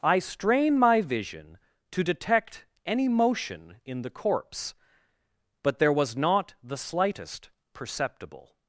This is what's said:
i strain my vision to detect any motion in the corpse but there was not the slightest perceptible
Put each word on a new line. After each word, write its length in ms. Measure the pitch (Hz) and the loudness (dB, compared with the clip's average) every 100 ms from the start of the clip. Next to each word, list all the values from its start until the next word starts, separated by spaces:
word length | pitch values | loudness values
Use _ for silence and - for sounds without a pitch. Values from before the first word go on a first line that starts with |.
i 160 | 147 185 | 4 2
strain 580 | - - 196 262 302 277 | 0 -2 2 4 4 4
my 240 | 240 226 | 6 6
vision 560 | 160 120 95 80 78 82 _ _ _ | 2 -4 -4 -12 -16 -20 _ _ _
to 120 | - | -2
detect 640 | 175 175 - 226 - - _ _ - | -2 -2 2 0 0 -20 _ _ -4
any 220 | 233 262 | -2 2
motion 760 | 233 233 247 - 85 82 98 | 4 2 2 -6 -12 -14 -18
in 160 | - 127 | -10 -8
the 100 | 120 | -8
corpse 640 | - 214 135 - - - - _ _ _ _ _ _ _ _ | -4 -2 -2 -2 -12 -12 -14 _ _ _ _ _ _ _ _
but 140 | 143 135 | -4 2
there 120 | 151 | 2
was 240 | 147 135 | 4 0
not 380 | 113 156 196 - _ | -2 0 0 -2 _
the 140 | 123 139 | -12 -12
slightest 720 | - 170 196 - 87 - - _ _ | -6 -2 -2 -2 -12 -14 -18 _ _
perceptible 800 | - - - 139 _ 80 67 - _ | -14 -12 -4 -4 _ -16 -16 -20 _